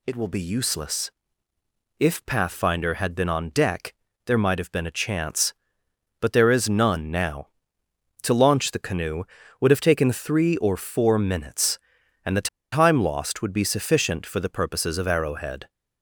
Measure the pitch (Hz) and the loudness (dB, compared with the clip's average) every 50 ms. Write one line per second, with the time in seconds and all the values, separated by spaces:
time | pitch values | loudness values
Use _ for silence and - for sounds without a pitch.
0 | _ - 127 120 113 95 82 101 87 85 101 127 123 - - 82 73 - - - | _ -8 -4 -4 -4 -2 -2 -4 -4 -2 -4 -2 -2 -2 -4 -6 -6 -6 -6 -6
1 | - - _ _ _ _ _ _ _ _ _ _ _ _ _ _ _ _ _ _ | -6 -8 _ _ _ _ _ _ _ _ _ _ _ _ _ _ _ _ _ _
2 | 139 160 - - _ - 135 113 90 90 - - - 90 87 85 82 85 82 - | 2 2 2 0 _ -4 -2 0 0 -2 -2 -2 0 0 0 0 0 -2 -2 -2
3 | 101 90 85 92 90 87 82 80 82 82 - 143 151 110 87 - - - _ _ | -4 -4 -2 -2 -2 -2 -2 -2 -4 -2 0 0 0 0 -2 -6 -12 -16 _ _
4 | _ _ _ _ _ - 123 113 101 95 92 87 87 - - 92 82 82 - - | _ _ _ _ _ 0 2 2 4 2 0 0 -4 -4 -6 -6 -6 -4 -6 -6
5 | - - 104 85 80 76 - - - - - _ _ _ _ _ _ _ _ _ | -4 -4 -4 -4 -4 -4 -2 -2 -2 -2 -2 _ _ _ _ _ _ _ _ _
6 | _ _ _ _ - 113 - 123 113 117 123 127 110 110 104 104 117 113 90 80 | _ _ _ _ -2 2 4 6 6 6 6 4 2 0 2 2 2 2 2 0
7 | 78 78 80 87 92 80 73 71 - _ _ _ _ _ _ _ _ _ _ _ | -4 -4 -2 -2 -2 -2 -4 -10 -16 _ _ _ _ _ _ _ _ _ _ _
8 | _ _ _ - - - 123 117 131 143 143 131 - - - 101 - - 92 87 | _ _ _ -10 -2 0 4 6 6 6 6 4 0 -4 -6 -8 -6 -4 -4 -4
9 | 85 78 78 82 92 _ - - - - _ _ 127 135 143 - - 165 151 - | -2 -4 -4 -6 -8 _ -14 -20 -20 -20 _ _ 4 4 4 4 4 2 4 4
10 | 135 127 113 - - - 151 156 165 170 170 - - 104 95 - - - - 123 | 4 2 2 -2 -4 -2 0 2 2 2 0 0 0 0 0 -2 -6 -6 -2 2
11 | 117 113 110 107 104 92 92 85 73 71 - - - - - - _ _ _ _ | 4 4 4 4 2 0 -2 -2 -4 -8 -4 -2 -2 -2 -2 -6 _ _ _ _
12 | _ _ _ _ _ 92 95 101 - - _ _ _ _ - 147 160 170 160 131 | _ _ _ _ _ -2 -2 -2 -2 -4 _ _ _ _ 0 4 4 4 4 4
13 | 98 80 73 71 71 - - - - 101 92 104 101 - - 90 - - 160 147 | 2 0 -2 -4 -6 -6 -6 -6 -6 -4 -2 -2 -2 0 -2 -4 0 2 2 2
14 | - - 87 80 - - - 101 85 92 - - 87 78 - - - 87 78 92 | 2 -2 -4 -4 -6 -6 -6 -4 -4 -4 -2 -2 -4 -2 -2 -4 -4 -4 -4 -2
15 | 90 92 87 82 80 76 73 73 82 71 65 65 - _ _ _ _ _ _ _ | -2 0 0 0 0 -4 -6 -6 -8 -10 -10 -10 -14 _ _ _ _ _ _ _